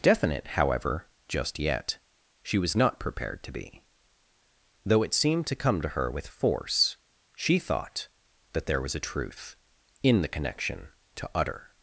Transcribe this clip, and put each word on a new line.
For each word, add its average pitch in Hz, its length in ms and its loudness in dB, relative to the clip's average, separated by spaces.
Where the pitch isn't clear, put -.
Definite, 87 460 2
however, 67 600 0
just - 320 -4
yet, 73 380 -2
she - 160 -2
was 87 180 0
not 123 240 2
prepared - 440 -8
to - 80 -12
be, - 320 -12
though 110 180 6
it - 100 -2
seemed 160 340 2
to - 80 -4
come 104 260 0
to 76 80 -2
her 65 200 -2
with 69 180 -6
force, - 720 0
she - 240 2
thought, - 480 -4
that 82 140 -2
there 69 140 0
was 67 140 -4
a - 60 -4
truth, - 560 -8
in 120 180 6
the 78 80 0
connection, - 600 -6
to - 180 -10
utter. - 360 -2